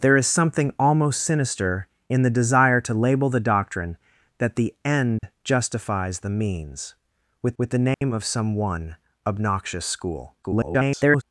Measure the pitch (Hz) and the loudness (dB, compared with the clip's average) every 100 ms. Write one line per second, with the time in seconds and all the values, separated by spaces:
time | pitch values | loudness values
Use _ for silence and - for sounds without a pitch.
0 | 131 139 123 - 165 160 139 - 139 151 | 6 4 4 2 2 0 -2 2 2 4
1 | 147 127 - 156 131 - 95 92 - _ | 2 -2 -2 0 -2 -2 -2 -2 -8 _
2 | _ 127 127 117 117 131 131 123 117 110 | _ 2 2 2 2 4 6 4 0 0
3 | 120 135 139 123 113 104 98 95 87 85 | 2 2 2 0 2 0 0 -6 -6 -10
4 | _ _ _ _ 120 - 113 _ 143 147 | _ _ _ _ -4 0 -2 _ -2 0
5 | 123 110 - _ - 131 - 117 - 98 | 2 0 -4 _ 0 0 0 -6 -4 -4
6 | 92 90 98 104 107 90 73 69 - _ | -4 -6 -4 -2 -2 -4 -8 -12 -16 _
7 | _ _ _ _ 123 120 120 127 127 135 | _ _ _ _ -6 -2 -2 0 0 0
8 | 139 110 - 120 110 104 104 85 80 80 | -2 -2 -4 -4 -2 0 -2 -4 -8 -14
9 | _ _ 107 101 107 98 - 90 - - | _ _ -4 -2 -2 -2 -4 -8 -8 -6
10 | 92 76 62 _ - 104 - 131 135 139 | -6 -6 -10 _ -2 -2 0 0 0 2
11 | 143 143 - | 2 2 2